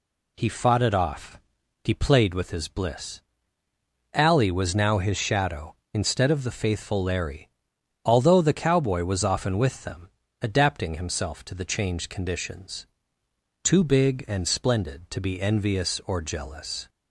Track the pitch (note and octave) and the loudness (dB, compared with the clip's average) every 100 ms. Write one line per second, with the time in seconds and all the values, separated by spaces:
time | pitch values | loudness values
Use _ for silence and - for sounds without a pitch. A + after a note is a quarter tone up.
0 | _ _ _ - A#2 - B2 A#2+ A#2+ G2 | _ _ _ -4 -4 0 2 4 2 2
1 | E2 C#2+ - - _ _ _ _ - A2 | 0 -4 -16 -20 _ _ _ _ -4 -2
2 | - C#3 G#2 F#2 F2+ E2+ - - F#2 - | 4 4 4 0 -6 -6 -8 -6 -6 -6
3 | - - _ _ _ _ _ _ _ _ | -14 -14 _ _ _ _ _ _ _ _
4 | _ - D#3 E3 G2+ F2 F#2 G#2 G#2 G#2+ | _ 0 4 4 4 2 0 2 2 2
5 | G2 F#2 - G#2 F#2 D2+ D2+ _ _ A2 | 0 -2 -2 0 -2 -6 -14 _ _ -4
6 | F#2+ - C3 D3+ B2 - A2 G#2+ - G2+ | -2 0 2 2 -2 -2 -2 -2 -2 -2
7 | F#2 F#2 D#2+ C#2+ - _ _ _ _ _ | 0 -2 -4 -8 -18 _ _ _ _ _
8 | - A#2+ C3+ F#3 D3+ C#3 D#3+ F3 B2+ F2 | 2 4 6 6 4 0 2 2 2 0
9 | F2 F#2+ G2+ F#2 G2 F#2+ C3 - - E2+ | 0 0 0 0 -2 0 0 -2 -14 -14
10 | F2 _ _ _ A2+ A#2 C#3+ - E2+ D#2 | -20 _ _ _ -2 2 2 2 -6 -4
11 | E2+ - F2+ D2+ - F#2 F2+ - F#2+ F2 | -6 -4 -6 -8 -12 -10 -6 -2 -2 -4
12 | - - F2+ E2+ - - G2 - - _ | -6 -6 -4 -4 -6 -12 -14 -14 -16 _
13 | _ _ _ _ _ _ - F3 D#3 C3+ | _ _ _ _ _ _ 2 2 4 4
14 | C3+ B2+ - G2+ E2+ - B2 A#2 F2 - | 2 -2 -4 -4 -2 -2 0 0 -2 -10
15 | - - F#2+ F#2 G2 G#2+ G2+ F#2+ F2+ - | -10 -6 -4 -2 0 2 0 0 -2 -6
16 | - F2+ D#2 E2 C#2 D2 - - - _ | -4 -6 -4 -8 -8 -14 -10 -10 -12 _
17 | _ | _